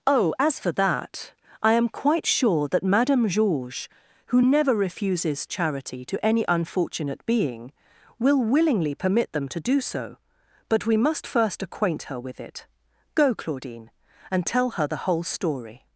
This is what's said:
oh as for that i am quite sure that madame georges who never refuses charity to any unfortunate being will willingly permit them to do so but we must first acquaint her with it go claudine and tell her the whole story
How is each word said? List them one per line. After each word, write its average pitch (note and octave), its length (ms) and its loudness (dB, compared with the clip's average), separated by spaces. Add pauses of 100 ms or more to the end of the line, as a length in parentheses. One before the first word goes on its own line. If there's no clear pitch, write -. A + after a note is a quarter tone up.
oh A3 320 2
as D4+ 200 0
for F3 140 -2
that - 600 -4 (280)
i A3 120 4
am A#3 160 2
quite D4+ 360 0
sure D#3+ 440 2
that F3 140 0
madame A#3 460 2
georges E3 600 0 (380)
who B3 140 4
never C4 360 4
refuses F#3 720 -2
charity C#3 580 -4
to - 200 -4
any A3 220 2
unfortunate E3+ 800 -2
being C#3 480 -2 (460)
will C4+ 240 4
willingly A3+ 520 2
permit G3 380 0
them C#3 160 -2
to - 120 -6
do C4 200 0
so A2+ 360 -8 (520)
but G#3+ 180 0
we A3 100 4
must C#4 300 0
first A3 360 0
acquaint F3+ 400 -2
her C3 160 -8
with B2 220 -10
it - 260 -14 (480)
go C#4 200 4
claudine B2 560 -8 (400)
and F3+ 140 0
tell B3+ 260 0
her D#3 160 -2
the C#3+ 180 -6
whole E3+ 180 0
story C3 600 -6 (120)